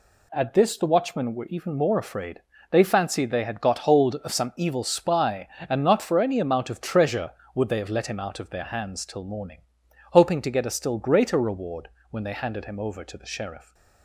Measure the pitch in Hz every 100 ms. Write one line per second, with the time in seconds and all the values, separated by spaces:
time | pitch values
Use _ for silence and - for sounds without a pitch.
0 | _ _ _ 151 123 190 220 - 165 170
1 | 170 156 123 117 113 175 175 139 151 208
2 | - 104 87 85 _ _ _ 165 190 202
3 | 175 - 127 120 113 113 127 117 - 151
4 | 135 139 - - 123 - 170 131 113 -
5 | - 170 135 98 - - 170 135 147 208
6 | - 170 262 254 147 127 123 123 - 180
7 | 156 113 85 _ _ 127 127 113 98 113
8 | - 104 98 - 98 90 85 117 101 92
9 | - 101 95 107 95 - _ _ _ _
10 | _ 175 175 160 131 127 120 - 139 117
11 | 120 170 240 156 117 95 90 82 - _
12 | _ 110 101 98 120 107 98 101 107 95
13 | 85 101 - - 101 80 _ _ _ _